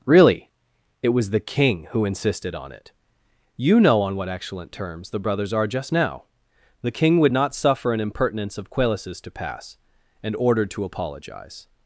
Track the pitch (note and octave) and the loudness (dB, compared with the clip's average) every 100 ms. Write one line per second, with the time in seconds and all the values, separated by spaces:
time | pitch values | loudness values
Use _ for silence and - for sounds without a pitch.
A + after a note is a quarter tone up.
0 | - E3+ D3 E2+ - _ _ _ _ _ | 6 8 8 4 -8 _ _ _ _ _
1 | B2 B2 G2+ G#2+ - - C#3 F2+ D2+ A2+ | 0 0 0 -2 -2 0 0 0 -4 -2
2 | G2+ G2 A2 - F#2 D#2+ C#2 B1 - _ | -2 -2 -4 -4 -8 -10 -14 -18 -20 _
3 | _ _ _ _ _ - C3+ A3+ F#3 A2 | _ _ _ _ _ -2 4 6 8 6
4 | G2 G2 F#2 F#2 - F#2 D#2+ - F#2 E2 | 2 -4 -6 -8 -10 -12 -12 -10 -10 -10
5 | F#2 G#2+ G2+ G2+ G2+ A2 G#2+ B2+ C3 E3 | -8 -6 -4 -4 -2 -2 -2 -4 -2 -2
6 | C3 C2 _ _ _ _ _ _ A#2+ - | -2 -6 _ _ _ _ _ _ -8 0
7 | D#3+ E3+ D3 C3 C#3 - C#3+ C3 B2 A2+ | 4 6 4 4 -2 0 0 2 -2 -2
8 | G#2+ - B2 G#2+ G2+ - F#2 - B2 G#2 | -4 -2 -2 -2 -8 -8 -8 -2 -2 -2
9 | F#2 F2 F2+ - D#2+ A#1 - - _ _ | -8 -14 -14 -10 -10 -10 -16 -20 _ _
10 | _ _ G#2+ G#2+ B2 A2 G2+ - F#2 - | _ _ -8 0 2 2 -2 -4 -8 -6
11 | E2 C#2+ - G1+ G1+ - _ _ | -8 -8 -14 -16 -16 -20 _ _